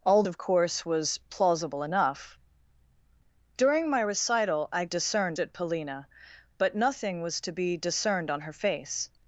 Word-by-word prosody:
All 200 +3 +7
of 175 -3 -5
course, 175 -3 +2
was 160 -4 0
plausible 165 -6 +1
enough. 190 +6 0 1.2
During 295 +5 +3
my 265 -3 +3
recital 205 -6 +1
I 175 0 -1
discerned 175 0 0
at - - -2
Polina, 155 -6 -5 0.5
but 190 +1 +1
nothing 220 -6 0
was 170 -1 -2
to 185 - -5
be 175 0 -1
discerned 175 0 0
on 145 0 -3
her 155 0 -10
face. - - -2
175 Hz, 140 wpm, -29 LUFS, 160-205 Hz, 1.2 s, All